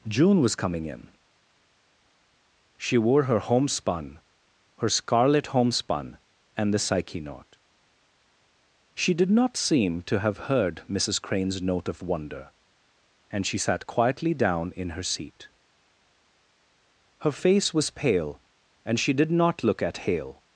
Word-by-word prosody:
June 165 - +5
was 115 -4 +3
coming 85 -5 -4
in 80 - -12 1.7
she 125 - 0
wore 125 +6 +5
her 125 -5 +2
homespun, 95 - -1 0.6
her - - 0
scarlet 140 +5 +3
homespun 120 - 0 0.4
and 105 -1 0
the 105 - +2
Psyche 95 -4 -1
knot. 75 -2 -15 1.4
She 180 - +2
did 185 +2 +2
not 245 +4 +4
seem 90 - +1
to 115 - +1
have 105 +3 -3
heard 90 -12 0
Missus - - 0
Crane's 95 0 -3
note 90 -1 -3
of - - -7
wonder, 85 -5 -7 0.8
and - - -4
she - - -1
sat - - -1
quietly 130 +8 0
down 90 - -1
in 90 0 -7
her 85 +2 -9
seat. 90 - -5 1.7
Her 155 - 0
face 190 +7 +3
was 155 -4 +1
pale 75 -5 -1 0.4
and 115 +2 -1
she 140 - +2
did 150 +4 +2
not 170 0 +2
look - - +1
at - - -3
Hale. 65 - -4
110 Hz, 135 wpm, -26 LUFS, 90-145 Hz, 1.7 s, June